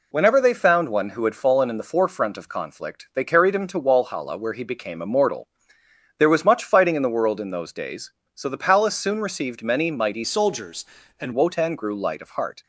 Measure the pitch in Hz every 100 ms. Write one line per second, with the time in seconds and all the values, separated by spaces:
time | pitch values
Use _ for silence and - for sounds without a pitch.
0 | _ 147 196 269 247 - 185 175 151 104
1 | 98 104 110 110 135 131 127 110 - 165
2 | 185 - 110 95 - 95 80 - 80 -
3 | - - - 170 185 196 185 180 131 127
4 | 120 90 69 85 110 110 117 123 92 82
5 | 90 131 135 65 - _ _ _ _ _
6 | _ _ 156 160 190 240 - 196 175 156
7 | 131 117 110 101 101 90 82 - 69 73
8 | - _ _ - 139 135 - 196 214 202
9 | 196 214 202 - 135 117 113 127 165 139
10 | 107 107 113 214 208 135 92 82 - -
11 | _ _ 139 117 170 170 165 160 104 104
12 | 92 78 - - 107 -